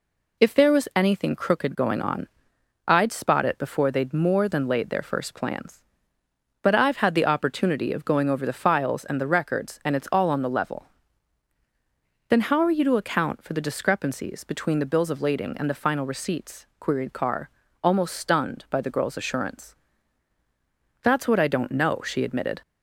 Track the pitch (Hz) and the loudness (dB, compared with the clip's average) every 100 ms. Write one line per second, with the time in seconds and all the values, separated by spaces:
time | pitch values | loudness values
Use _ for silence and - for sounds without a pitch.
0 | _ _ _ _ 226 - 294 294 - 185 | _ _ _ _ 4 6 6 4 2 2
1 | 190 202 156 156 - 175 139 139 123 107 | 2 2 -2 -4 -2 0 0 -2 -2 -2
2 | 104 - - _ _ _ _ _ - 170 | -2 -6 -8 _ _ _ _ _ 0 2
3 | 226 - - 143 131 - 139 - 139 131 | 2 -2 0 2 0 -4 -6 0 0 0
4 | 131 151 170 190 202 160 131 123 104 - | -2 0 2 2 0 -2 0 -2 -2 -6
5 | - - - - 120 - - - _ _ | -4 -6 -6 -8 -6 -6 -10 -20 _ _
6 | _ _ _ _ _ _ 196 208 269 - | _ _ _ _ _ _ 2 4 2 2
7 | 196 165 156 151 143 - - 139 123 143 | 0 2 2 2 0 0 0 0 -2 -4
8 | - 147 139 135 127 - 180 156 131 120 | 0 2 2 0 -2 0 2 2 0 -4
9 | - 139 135 175 - 120 - - 151 139 | -4 -4 2 0 0 -6 -6 -6 -2 -2
10 | - 190 180 139 127 127 85 50 - _ | 0 0 2 0 0 -2 -4 -8 -14 _
11 | _ _ _ _ _ _ _ _ _ _ | _ _ _ _ _ _ _ _ _ _
12 | _ _ _ 233 214 294 339 302 277 240 | _ _ _ 2 4 2 2 2 2 2
13 | - - 160 - - 156 151 - - 196 | 0 -2 -2 -4 -6 -4 -4 -2 0 0
14 | 139 131 - - - - - 151 139 160 | -2 -4 -8 -10 -10 -6 0 0 2 0
15 | 165 139 147 143 101 - 143 143 151 147 | 0 -2 -2 -2 -4 -4 -4 -2 -2 -2
16 | 135 131 - 170 - - _ _ - 135 | -4 -6 -6 -6 -8 -20 _ _ -2 -2
17 | 131 - 127 - 147 _ _ _ 175 190 | -4 -4 -4 -4 -8 _ _ _ 2 2
18 | 175 - - 165 123 120 - 139 127 135 | 0 -6 0 0 0 -8 -4 -4 -2 -2
19 | 117 - - 131 104 - - _ _ _ | -4 -4 -6 -4 -6 -10 -20 _ _ _
20 | _ _ _ _ _ _ _ _ _ _ | _ _ _ _ _ _ _ _ _ _
21 | 240 262 - 214 151 135 - 135 156 - | 0 2 2 2 2 0 -2 0 0 0
22 | - - 120 123 - - _ _ | -4 -4 -4 -4 -4 -6 _ _